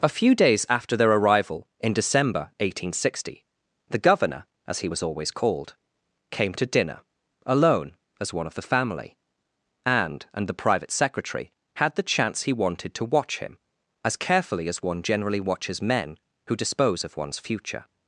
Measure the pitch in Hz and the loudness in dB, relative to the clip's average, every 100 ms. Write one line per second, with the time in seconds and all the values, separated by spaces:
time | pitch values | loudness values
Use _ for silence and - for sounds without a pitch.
0 | 151 - 240 254 165 107 - 120 - 113 | 0 4 4 6 6 4 2 -2 0 2
1 | 113 107 101 104 98 73 - _ - 107 | 4 6 6 4 2 -8 -12 _ 0 0
2 | - 139 139 85 76 - 101 - 90 - | 2 2 2 -2 -6 -4 -4 -2 -6 -2
3 | 135 - - - _ _ _ _ _ - | -2 -4 -12 -14 _ _ _ _ _ 2
4 | 170 196 - 65 - _ - - 90 85 | 4 4 0 -4 -14 _ -8 -6 -4 -4
5 | 85 76 78 - 117 78 71 _ _ _ | -4 -4 -8 -2 0 0 -8 _ _ _
6 | _ _ _ - 101 92 123 127 82 - | _ _ _ -2 -2 0 0 2 0 -6
7 | _ _ _ _ - 135 165 110 73 _ | _ _ _ _ 0 4 4 4 -2 _
8 | _ _ 101 87 80 95 - 131 127 80 | _ _ -6 -4 -6 -8 0 0 0 -6
9 | - _ _ _ _ _ _ _ 127 123 | -10 _ _ _ _ _ _ _ 0 2
10 | 85 71 - - 98 92 113 95 - - | 0 -4 -10 -6 -6 -2 2 0 0 -2
11 | 139 - - - - _ _ - 151 - | -2 -2 -6 -8 -8 _ _ -2 0 0
12 | 196 - 110 - - 120 95 87 95 - | -2 0 0 -2 -2 0 0 -2 -8 -6
13 | 117 147 - - - - _ _ _ _ | 0 0 0 -8 -10 -14 _ _ _ _
14 | 117 - - 185 180 90 82 87 90 87 | -4 -4 0 0 2 -4 -4 -4 -4 -2
15 | 82 107 104 104 95 90 - 85 101 123 | 0 0 0 -2 -2 -2 -4 -4 0 0
16 | 76 80 _ _ - 117 110 - 131 87 | -2 -12 _ _ -6 -4 -2 0 0 0
17 | - - 73 - - 110 - 113 - _ | -6 -8 -8 -8 -6 -6 -6 -12 -14 _